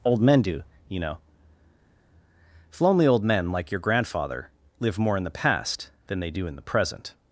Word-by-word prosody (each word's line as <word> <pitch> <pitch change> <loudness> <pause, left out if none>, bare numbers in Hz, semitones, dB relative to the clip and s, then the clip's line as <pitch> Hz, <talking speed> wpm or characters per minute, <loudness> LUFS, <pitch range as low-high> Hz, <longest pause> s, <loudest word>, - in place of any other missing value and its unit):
Old 120 -2 +3
men 135 +2 +8
do, 90 -7 -4 0.2
you 95 - -6
know; 80 -1 -6 1.5
if - - -18
lonely 180 -3 +6
old 120 -5 +5
men 105 -6 +1
like 90 -3 -4
your - - -3
grandfather - - -1 0.3
live 115 -5 -2
more 110 -2 +1
in 95 - -3
the 85 - -6
past - - -1 0.2
than 100 -2 -4
they 85 -2 -5
do 90 +3 -5
in 75 - -9
the 70 - -16
present." - - -2
100 Hz, 190 wpm, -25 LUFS, 85-120 Hz, 1.5 s, men